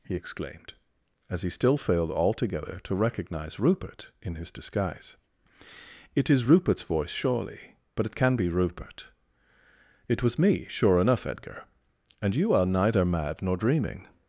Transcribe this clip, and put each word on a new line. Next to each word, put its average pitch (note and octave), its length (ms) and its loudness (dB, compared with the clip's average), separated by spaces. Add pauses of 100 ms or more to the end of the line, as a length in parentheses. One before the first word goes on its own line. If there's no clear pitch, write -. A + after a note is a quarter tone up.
he - 120 -4
exclaimed, - 600 -8 (560)
as F2 140 -4
he F#2 60 -2
still B2 280 2
failed E2+ 340 0
altogether F2+ 720 -2
to G2 120 -4
recognize F2 640 -4
Rupert - 520 -2 (100)
in F2 140 -8
his E2 160 -10
disguise. - 680 -6 (1000)
"It C#3 160 2
is C3 140 4
Rupert's C3 400 4
voice D#2 280 -2
surely, - 680 -6 (180)
but G#2+ 100 -2
it G#2+ 100 -8
can B2+ 200 2
be F#2+ 140 0
Rupert." - 580 -2 (1000)
"It A#2 140 -2
was B2 180 0
me, F3 300 2
sure F#2 300 4
enough, A2+ 260 2
Edgar; - 400 -10 (560)
and G2+ 140 0
you G3 180 0
are F#2+ 120 4
neither F#2+ 400 2
mad D#2+ 360 -2
nor F#2 160 0
dreaming." A#2 500 -2 (220)